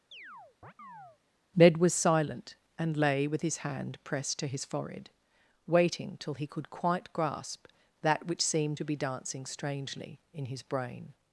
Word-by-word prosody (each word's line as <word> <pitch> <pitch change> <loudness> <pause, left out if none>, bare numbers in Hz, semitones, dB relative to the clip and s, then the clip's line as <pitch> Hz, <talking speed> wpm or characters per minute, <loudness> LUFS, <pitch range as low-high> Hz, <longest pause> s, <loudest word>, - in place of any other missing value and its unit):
Ned 170 -1 +11
was 175 -1 +5
silent, 160 -5 +2 0.2
and 160 -1 -2
lay 145 -1 +3
with 155 0 -2
his 165 -3 -1
hand 135 -2 -7
pressed 140 -2 -3
to 150 - -4
his 135 0 -5
forehead, - - -8 0.6
waiting 175 +2 +3
till 150 -4 -7
he 145 +2 -7
could 155 0 -10
quite 175 0 -2
grasp 155 -4 -4 0.3
that 155 +2 +2
which 170 0 0
seemed 150 -2 +1
to 170 - -6
be 150 0 -2
dancing 135 -1 -5
strangely 140 +2 -7
in 145 -5 -8
his 130 0 -9
brain. 135 +5 -7
150 Hz, 150 wpm, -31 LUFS, 140-165 Hz, 0.6 s, Ned